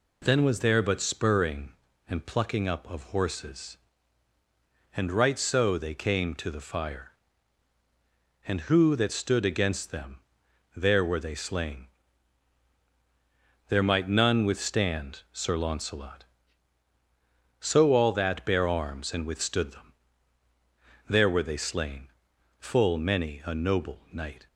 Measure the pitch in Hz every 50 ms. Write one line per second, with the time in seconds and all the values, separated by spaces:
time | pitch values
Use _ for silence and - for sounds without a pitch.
0 | _ _ _ _ - - 131 143 143 139 120 - - 117 110 113 101 101 95 -
1 | - - - - 113 110 107 98 90 80 73 71 71 69 - _ _ _ _ _
2 | _ - 92 85 - - - 120 110 - - 110 98 92 87 78 - - 87 80
3 | 78 - - 98 95 82 - - - 73 - - - - - _ _ _ _ _
4 | _ _ _ _ _ _ _ _ _ _ _ _ _ _ _ _ _ _ _ -
5 | 95 85 90 107 123 139 135 - - - - 127 120 104 92 82 78 78 78 -
6 | - 107 101 95 90 85 78 - - 90 73 76 - - - 85 80 76 67 67
7 | 69 - _ _ _ _ _ _ _ _ _ _ _ _ _ _ _ _ _ _
8 | _ _ _ _ _ _ _ _ _ - 98 87 80 - 156 170 165 156 147 120
9 | 107 98 - - - - 127 120 101 98 87 - 101 98 95 - - - - 78
10 | 69 67 65 - _ _ _ _ _ _ _ _ _ _ _ - 82 98 104 98
11 | 90 85 87 82 80 80 76 - - - 95 87 82 78 69 65 64 _ _ _
12 | _ _ _ _ _ _ _ _ _ _ _ _ _ _ _ _ _ _ _ _
13 | _ _ _ _ _ _ _ _ _ _ _ _ _ _ 101 101 98 98 98 95
14 | 90 92 101 110 117 120 117 117 107 101 98 - - - - 113 101 90 80 78
15 | 73 69 71 - - _ _ - - - 87 82 82 82 80 78 - - - 73
16 | 71 71 - - - _ _ _ _ _ _ _ _ _ _ _ _ _ _ _
17 | _ _ _ _ _ _ _ _ _ _ _ _ - - - 147 156 147 131 120
18 | 117 117 98 101 95 95 92 - - - 95 92 92 87 87 82 76 71 69 69
19 | 69 - - 85 78 80 80 - - - - 95 80 69 - - - - _ _
20 | _ _ _ _ _ _ _ _ _ _ _ _ _ _ _ _ _ _ - _
21 | _ - 98 107 107 98 87 87 80 76 76 73 - - - 90 78 71 69 67
22 | 67 - _ _ _ _ _ _ _ _ _ _ - - - 127 110 92 85 80
23 | 80 92 101 92 82 78 73 73 73 85 82 80 82 92 98 92 - - - -
24 | _ _ - 82 78 76 71 - - _ _